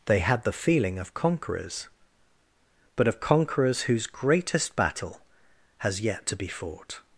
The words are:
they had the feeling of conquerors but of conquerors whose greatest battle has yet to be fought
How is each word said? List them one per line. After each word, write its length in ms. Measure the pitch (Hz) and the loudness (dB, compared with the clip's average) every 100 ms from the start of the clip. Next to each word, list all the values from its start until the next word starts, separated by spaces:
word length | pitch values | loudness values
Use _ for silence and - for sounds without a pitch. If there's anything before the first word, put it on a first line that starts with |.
they 140 | - 101 | 4 4
had 240 | 87 123 | 4 2
the 100 | 110 | 0
feeling 440 | - - 165 98 92 | 0 2 2 2 -2
of 160 | 92 | -8
conquerors 760 | - 170 170 - 87 87 - - _ _ _ _ _ _ _ _ _ _ | -2 0 0 -4 -6 -6 -10 -12 _ _ _ _ _ _ _ _ _ _
but 120 | - 113 | 0 0
of 120 | - | 0
conquerors 640 | - 156 160 - 131 123 | 2 4 4 0 0 0
whose 260 | - 117 - | 0 0 -2
greatest 680 | - 131 175 - 160 - | -4 2 2 2 -2 -2
battle 460 | - 85 - - - _ _ _ _ _ _ | 0 0 0 -10 -12 _ _ _ _ _ _
has 220 | 107 95 | -2 0
yet 260 | 110 92 - | -2 -2 -6
to 100 | 98 | -6
be 100 | 92 | -8
fought 540 | - 87 76 - - _ | -8 -10 -10 -14 -18 _